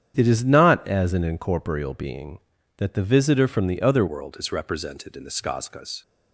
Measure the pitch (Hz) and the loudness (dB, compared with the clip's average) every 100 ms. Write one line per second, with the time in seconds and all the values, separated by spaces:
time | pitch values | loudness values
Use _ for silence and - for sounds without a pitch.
0 | _ - 117 113 127 143 170 139 - 98 | _ 0 2 2 4 6 6 4 0 0
1 | 90 90 82 82 - 85 85 76 69 67 | 2 0 -2 -4 -4 -4 -2 -4 -4 -6
2 | 71 65 73 - _ _ _ _ 101 - | -10 -10 -12 -16 _ _ _ _ -4 -2
3 | 95 135 139 131 131 - 92 87 120 139 | 2 4 4 2 2 0 -2 0 2 2
4 | 90 73 71 - - 82 - 82 78 71 | 0 -2 -12 -12 -6 -6 -6 -8 -8 -12
5 | - 69 69 - - 65 - 71 - - | -18 -16 -12 -8 -8 -8 -10 -14 -16 -16
6 | _ _ _ | _ _ _